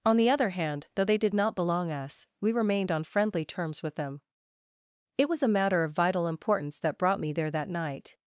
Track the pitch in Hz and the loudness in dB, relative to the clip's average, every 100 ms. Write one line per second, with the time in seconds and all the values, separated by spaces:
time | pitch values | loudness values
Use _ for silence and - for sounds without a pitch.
0 | 220 226 233 285 220 180 160 147 - - | 4 4 4 4 0 0 -2 -4 -6 -2
1 | 196 214 214 202 202 - 175 175 175 143 | 2 2 2 2 0 0 0 0 -2 -6
2 | 139 - - _ 208 233 214 202 190 160 | -8 -12 -16 _ -2 0 0 0 0 -2
3 | 160 202 214 175 156 - 165 151 156 156 | 0 0 0 -2 -4 -6 -6 -4 -8 -6
4 | 143 139 _ _ _ _ _ _ _ _ | -8 -8 _ _ _ _ _ _ _ _
5 | _ - 294 330 220 202 196 180 160 151 | _ 0 0 2 2 2 4 2 0 2
6 | 180 185 170 165 - 208 147 - 160 - | 0 2 -2 -2 0 0 0 -4 -4 0
7 | 185 196 151 151 156 151 147 170 160 139 | 0 0 -2 -2 -2 -4 -4 -4 -4 -8
8 | - _ _ | -14 _ _